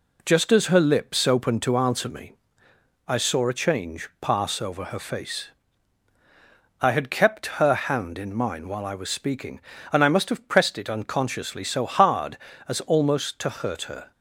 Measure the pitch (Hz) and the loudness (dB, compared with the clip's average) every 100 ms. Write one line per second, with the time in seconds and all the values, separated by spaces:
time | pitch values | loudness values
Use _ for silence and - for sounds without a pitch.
0 | _ _ - 165 - 220 - 180 147 139 | _ _ 2 2 6 4 6 4 6 2
1 | - - 139 127 127 113 - 123 127 117 | 0 0 2 2 2 0 2 2 2 0
2 | 127 71 - _ _ _ _ _ _ _ | -6 -10 -16 _ _ _ _ _ _ _
3 | - 123 - 139 123 127 - 147 85 80 | -4 -2 0 0 0 0 0 0 -4 -12
4 | - _ - 104 98 - 104 90 92 101 | -14 _ 0 0 0 -4 -6 -8 -10 -10
5 | - 110 - - - _ _ _ _ _ | -8 -10 -8 -10 -12 _ _ _ _ _
6 | _ _ _ _ _ _ _ _ 127 123 | _ _ _ _ _ _ _ _ 2 2
7 | 131 - 214 214 - - 147 127 - 131 | -2 4 2 2 -10 2 2 2 0 -2
8 | 87 82 101 104 120 80 87 104 98 98 | -2 -8 -6 -2 -2 -4 -8 -8 -6 -8
9 | 92 - 143 135 82 65 - - - 147 | -8 -6 -4 -6 -8 -14 -18 -20 -2 4
10 | 143 180 - - _ 190 - - 104 110 | 6 4 0 -6 _ 4 4 -4 -6 -6
11 | 104 143 131 - - 101 95 135 113 - | -2 -2 -2 -4 -10 -8 -6 -4 -2 4
12 | 185 107 76 78 - - - 123 - 156 | 4 4 -4 -10 -20 -18 -8 -6 2 2
13 | 143 143 - - 147 - 107 82 - 64 | 4 0 -2 -6 -8 -4 -6 -6 -10 -12
14 | - _ | -14 _